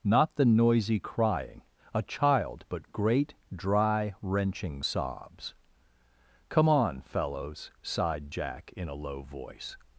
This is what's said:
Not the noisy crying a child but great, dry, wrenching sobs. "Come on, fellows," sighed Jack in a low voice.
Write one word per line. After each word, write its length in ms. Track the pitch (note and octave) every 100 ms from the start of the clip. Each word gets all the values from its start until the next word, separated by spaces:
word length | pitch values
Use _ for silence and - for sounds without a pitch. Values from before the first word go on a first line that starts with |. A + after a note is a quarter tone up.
Not 320 | G2+ A#2+ D#3
the 100 | -
noisy 540 | B2+ A2 A#2 A#2 G2+ G#2+
crying 640 | - - A2 E2 B1 G#1+ _ _ -
a 80 | A2
child 640 | - - C#3+ C3+ D2 A#1+ -
but 220 | E2+ -
great, 440 | - G#2 B2+ D3 - _
dry, 600 | F2 F#2+ G#2 G#2+ G#2+ G#2+ F#2+
wrenching 640 | G2 G2 G2 - F2 C#2+
sobs. 760 | - G2 C2+ G#1+ - - - - _ _ _ _ _ _ _ _ _
"Come 200 | - D#3
on, 320 | D3 G#2 C2+
fellows," 720 | - G2 D2+ C#2 C#2+ D2+ - _
sighed 500 | - - F2 D2+ D2
Jack 440 | E2+ C#2+ B1+ -
in 140 | - E2+
a 60 |
low 260 | C#2+ D2 C#2
voice. 560 | C#2 C#2 B1+ - - - _